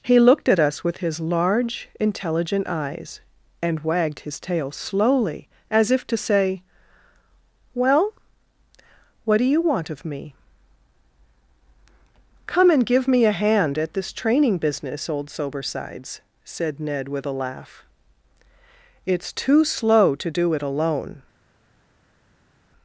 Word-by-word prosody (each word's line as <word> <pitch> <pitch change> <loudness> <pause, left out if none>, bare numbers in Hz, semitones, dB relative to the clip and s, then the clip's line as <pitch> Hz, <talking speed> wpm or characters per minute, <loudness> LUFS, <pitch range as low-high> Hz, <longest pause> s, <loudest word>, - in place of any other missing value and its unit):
He 245 0 +5
looked 245 +4 +6
at 185 - +5
us 150 -1 +1
with 170 0 -2
his 170 -3 -4
large, 180 +9 -1
intelligent 195 -2 -1
eyes, 155 -5 -6 0.4
and 165 -2 -2
wagged 160 -2 -1
his 150 -1 -8
tail 165 -6 -3
slowly, 215 - 0 0.2
as 220 +2 +3
if 255 0 +1
to 230 - -1
say, 195 -3 +1 1.1
"Well, 280 - +3 1.1
what 215 -1 +4
do 230 - 0
you 285 +6 +3
want 285 - -1
of 150 - -10
me?" 145 -2 -9 2.1
"Come 360 0 +5
and 270 -7 +4
give 255 +2 +2
me 250 -3 +5
a 215 - +5
hand 205 -8 +1
at 155 +1 -3
this 190 -1 -4
training 235 -2 +2
business, 150 -2 -4
old 145 -2 -5
Sobersides," 140 -2 -7 0.2
said 155 -4 -5
Ned, 145 -3 -4
with 140 0 -6
a 140 -1 -4
laugh. 130 -1 -9 1.2
"It's 180 -2 -2
too 295 +4 +4
slow 220 - +4
to 165 +4 -5
do 170 0 +1
it 145 - -5
alone. 145 +1 -3
175 Hz, 130 wpm, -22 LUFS, 150-230 Hz, 2.1 s, looked